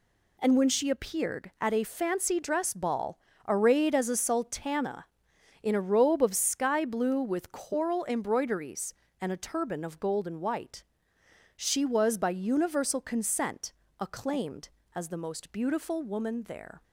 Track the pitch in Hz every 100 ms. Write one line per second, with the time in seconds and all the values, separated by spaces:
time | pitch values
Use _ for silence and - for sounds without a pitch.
0 | _ _ _ _ 262 262 269 - 277 269
1 | - 320 190 - - _ 220 220 220 -
2 | 339 381 - 349 294 311 359 185 170 143
3 | - - _ _ - 202 220 277 311 277
4 | 233 240 - 233 233 - 277 294 226 120
5 | - _ _ _ _ _ 220 208 185 208
6 | 269 320 233 190 - - 262 302 302 226
7 | 254 269 247 180 - - - 302 330 349
8 | - 233 202 233 269 190 143 - - _
9 | _ _ 185 185 - 320 294 156 165 160
10 | 196 202 175 165 190 220 - - _ _
11 | _ _ _ - _ _ - 277 277 226
12 | 220 214 180 185 196 277 339 302 269 262
13 | - 240 208 - 247 - - _ _ _
14 | 190 - 269 285 160 - - _ _ -
15 | 165 175 160 160 - 202 247 311 - 330
16 | 254 208 226 233 214 143 - - _